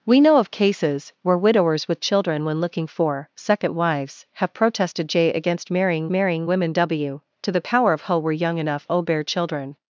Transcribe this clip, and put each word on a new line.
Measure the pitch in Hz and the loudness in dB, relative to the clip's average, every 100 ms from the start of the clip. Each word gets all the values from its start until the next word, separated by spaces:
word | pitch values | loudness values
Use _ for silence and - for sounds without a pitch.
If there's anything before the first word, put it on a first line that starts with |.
We | - 254 | 4 6
know | 302 294 | 8 6
of | 208 | 2
cases | - 202 196 156 143 - _ | 0 0 2 -2 -2 -8 _
where | 180 180 | 0 2
widowers | 208 226 170 156 - | 4 4 2 0 -2
with | 165 | -4
children | - 202 190 151 | 0 0 0 -2
when | 156 156 | -2 -2
looking | 170 - 160 | -4 -4 -6
for | - 160 139 143 | -2 -2 -2 -10
second | - - 208 185 | -12 -2 -2 0
wives, | 165 170 147 139 - _ | -2 -2 -2 -6 -14 _
have | - 185 | -6 -6
protested | - 226 226 180 - 160 | 0 -2 0 -4 -4 -2
"j | 180 165 | 2 2
against | - 175 170 - | 0 -2 -4 -2
marrying | 180 185 160 160 | -2 0 -2 -2
marrying | 185 196 165 165 | 0 0 -2 -2
women | 185 165 | -2 0
w | 160 170 156 143 135 _ _ | 0 0 -2 -4 -8 _ _
to | - | -4
the | 180 - | -4 0
power | 247 226 | 0 2
of | 156 | 0
ho | - 170 | -2 -2
were | 156 156 | -2 -2
young | 165 165 | -2 -2
enough | 156 147 - | -2 -4 -2
o | 175 | -2
bear | 170 156 | 0 -2
children. | 151 185 170 151 139 143 _ | -2 -4 -4 -6 -8 -14 _